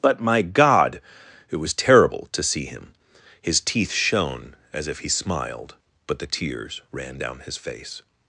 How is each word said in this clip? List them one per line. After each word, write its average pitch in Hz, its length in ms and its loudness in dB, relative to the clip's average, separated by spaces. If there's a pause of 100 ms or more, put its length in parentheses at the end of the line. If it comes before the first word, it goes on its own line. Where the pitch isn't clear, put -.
But, 135 180 4
my 113 220 2
God! 95 600 4 (480)
it - 80 -4
was 78 160 -4
terrible - 580 6
to - 100 -6
see 73 240 -4
him, 55 280 -16 (480)
his - 180 0
teeth - 320 -2
shone 65 640 -2 (180)
as 76 140 -6
if 71 120 -8
he - 100 -10
smiled, 60 680 -4 (320)
but 78 120 -4
the 71 80 -8
tears 60 540 -8 (100)
ran 65 280 -10
down 65 220 -8
his - 180 -12
face. - 440 -12 (280)